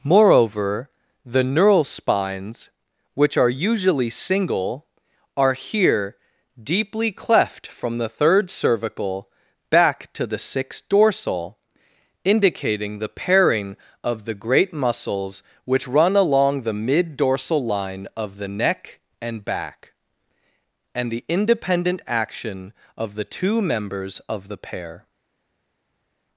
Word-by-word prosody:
Moreover, 115 - +4 0.3
the 130 +1 +1
neural 170 +8 +5
spines, 100 -4 -2 0.4
which 145 +1 +2
are 120 - +5
usually 175 - +1
single, 160 - 0 0.5
are 135 -1 +4
here 130 - 0 0.5
deeply 215 - -1
cleft 225 +3 +1
from 120 0 -6
the 115 -1 -2
third 170 - +3
cervical 105 - 0 0.4
back - - +4
to - - -2
the - - -5
sixth 130 -1 -2
dorsal, 185 - +2 0.7
indicating 110 - +1
the 105 0 -5
pairing 110 - +2 0.3
of 115 -3 -4
the 110 - -5
great 130 - +2
muscles 100 -8 -2 0.2
which 130 +1 0
run 160 +9 +3
along 140 -7 +3
the 110 -1 -2
mid 140 +10 0
dorsal 135 +3 +1
line 100 -3 -4
of 105 -3 -7
the 100 -1 -6
neck 100 +1 -3 0.2
and 115 -3 -7
back, - - -7 1.0
and 120 -1 -3
the 115 +1 -5
independent 180 -2 +1
action 110 -4 -4 0.2
of 110 -2 -6
the 105 0 -5
two 215 +5 -1
members 100 - -3
of 100 -3 -8
the 105 -1 -10
pair. 85 -1 -11
125 Hz, 115 wpm, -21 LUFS, -, 1.0 s, neural